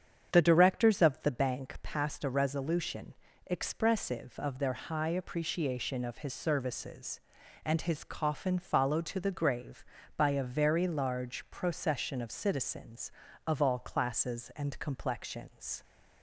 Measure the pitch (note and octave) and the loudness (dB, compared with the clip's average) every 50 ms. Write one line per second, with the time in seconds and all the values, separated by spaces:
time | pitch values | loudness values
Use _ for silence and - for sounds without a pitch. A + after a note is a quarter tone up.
0 | _ _ - - _ _ - F3 D3+ E3+ E3 D#3+ F3+ F#3+ - - - A3 G#3 - | _ _ -20 -20 _ _ 6 6 8 8 8 10 8 8 6 6 4 4 6 8
1 | F#3 D3+ C3 - - D3 B2 - C#3 C3 B2+ C#3+ C3 - - - - - - D3+ | 6 4 4 4 -2 -2 0 2 0 0 0 -2 -6 -8 -8 -6 -6 -4 -2 -2
2 | C#3+ D3+ - - - C#3 B2 C3+ C#3 C3+ C3+ C#3+ C3+ D3 E3+ F3 - - - G#2+ | -2 -2 -4 -4 -4 0 2 2 0 2 0 -2 -2 0 0 0 0 -4 -8 -8
3 | F2+ - - - - - _ _ _ - F#3 - - - - _ A3 A3+ A3+ G#3+ | -10 -12 -16 -18 -20 -20 _ _ _ -6 -4 -4 -4 -8 -4 _ 2 2 2 2
4 | - - B3 A2+ - B2 - - D3 C#3+ B2+ C3 C#3 C3 B2 - - - E3 D#3 | 0 -4 -4 -4 -4 -10 -8 -4 -4 -4 -2 0 0 0 0 -2 -6 -6 -4 -2
5 | D#3 D#3+ E3+ F3+ F3+ - - F3 E3 - - F3+ D#3 C3+ B2+ B2 - - C3+ B2 | 0 0 -2 -2 -4 -4 -4 -4 -4 -2 -2 -2 0 0 -2 -2 -4 -4 -2 -2
6 | B2 A#2+ A#2 - - C#3 - - - E3 D3+ C#3 A#2+ B2+ - - - A2+ G2 - | -2 -4 -4 -6 -8 -8 -8 -2 0 0 0 2 0 -2 -4 -6 -10 -12 -14 -12
7 | B2 - - - _ _ _ - - - - - - C#3+ D#3+ D3+ - F3 D#3+ - | -12 -12 -12 -12 _ _ _ -20 -20 -20 -20 -8 -2 0 0 0 2 0 -2 -2
8 | - _ - - D#3 D3+ D3 - - F#3 F3+ F3+ - - - C#3 C3+ C#3 D3 D#3+ | -4 _ -6 -2 -2 -2 -2 0 -2 0 0 0 -2 2 2 2 4 4 2 0
9 | E3 - - F#3 F3 G3 F3+ - E3 D3 B2 A#2+ B2 A#2+ B2+ - - - - - | -2 -2 -6 -2 -2 -2 -2 2 2 2 2 0 -6 -12 -16 -18 -20 -20 -20 -20
10 | - - - - D3+ D3 C#3+ C#3 C3 B2 B2 D3 D3+ D3+ D#3+ E3+ F3+ F3+ E3 D3 | -20 -14 0 0 2 2 2 0 -2 0 2 2 4 4 4 2 2 0 0 0
11 | C3+ C3 B2+ B2+ B2+ B2 - - - _ - - - F3+ E3 - - E3+ C#3+ - | 0 0 -2 -2 -4 -6 -8 -12 -12 _ -8 -2 -2 -2 -2 0 0 0 0 0
12 | - - C#3 B2+ A#2+ A2+ - - - G#3 E3+ C3+ - - - - - - A2+ - | -2 -4 -4 -4 -4 -6 -8 -2 0 0 0 0 -4 -4 -8 -10 -12 -14 -12 -12
13 | - - - - - - - - _ - D#3 C3 D3 C3+ B2+ B2 - - - D3+ | -12 -12 -14 -18 -20 -20 -20 -8 _ -2 0 2 2 2 2 0 -4 -4 -2 -2
14 | B2 B2 A#2 - - B2+ A#2+ A#2+ - - - - D3 C#3+ - - - D3 C3+ - | -2 0 -2 -4 -4 -4 -4 -6 -8 -14 -8 -4 -4 -4 -4 -4 -4 -4 -4 -2
15 | - C3+ A#2+ - - - - A#2+ A2+ A2 - - - - - - - - _ - | -2 -4 -4 -4 -8 -10 -10 -10 -12 -12 -16 -16 -12 -12 -12 -12 -12 -20 _ -20
16 | - _ _ _ | -20 _ _ _